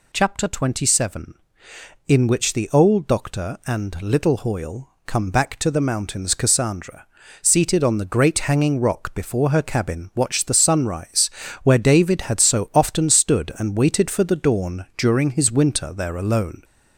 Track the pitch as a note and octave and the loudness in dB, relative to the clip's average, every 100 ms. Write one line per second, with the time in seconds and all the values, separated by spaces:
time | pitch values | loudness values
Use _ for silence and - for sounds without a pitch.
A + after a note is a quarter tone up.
0 | _ - G3 - G3 - C3 B2 - - | _ -2 -2 -2 -6 -2 -4 -2 -2 0
1 | A2 - D#2+ - _ _ - - - _ | -2 -6 -14 -18 _ _ -20 -20 -20 _
2 | - C#3 A#2+ A#2+ - A#2+ G#2+ C#3+ F#3 G#3+ | 2 4 4 0 -2 -4 0 4 6 4
3 | D3+ A2+ - - F2+ - - A2+ G2+ E2+ | 0 -2 -2 -8 -8 -8 -6 -4 -4 -6
4 | G2+ C#3+ E3+ B2+ A#2+ G2 D#2 G#2 C3+ _ | -2 0 2 0 -2 -6 -8 -10 -14 _
5 | - A#2+ G2 G#2 C#3 - E3 D3 C#3 A2 | -4 -2 0 0 -2 -2 -2 0 -2 -2
6 | G2+ G2+ F#2 - - - A#2 G2 - - | -6 -8 -6 -2 0 0 0 -6 -12 -20
7 | - _ - - - E3+ E3 F3+ C3+ A2 | -20 _ -20 -6 0 2 2 2 2 0
8 | F#2+ A2+ D3 - - C#3+ D3 C#3 A#2 - | -2 2 2 2 0 2 2 2 0 -2
9 | - - - A#2+ C#3+ D#3 D3 B2+ G#2 E2+ | -6 -10 -6 -2 0 0 0 -4 -4 -8
10 | F2 - B2+ - - - - D#3+ A#2+ E2 | -8 -4 -2 -4 -2 0 2 2 0 -4
11 | - - - - - - C3+ B2+ A#2+ D3+ | -6 -2 -2 -4 -16 0 4 4 6 4
12 | F3+ F#3 - A2+ - A2+ G2 D3+ C#3 - | 4 -2 -2 0 2 0 2 2 2 0
13 | D#3+ - - B2 D#2 - A2 G2+ C#3+ - | 2 2 2 0 -2 -6 -4 2 2 2
14 | F#3 - F3+ E3+ D3 G#2+ F2+ F2+ - - | -2 0 -2 0 0 0 -2 -8 -12 -2
15 | A#2+ A#2+ D3 C3 C3 A#2+ D3+ - D2 F#2+ | 0 2 0 0 0 2 2 0 -8 -6
16 | F2+ F2 G2+ A2+ F2 - _ _ _ | -6 -4 -2 -2 -2 -10 _ _ _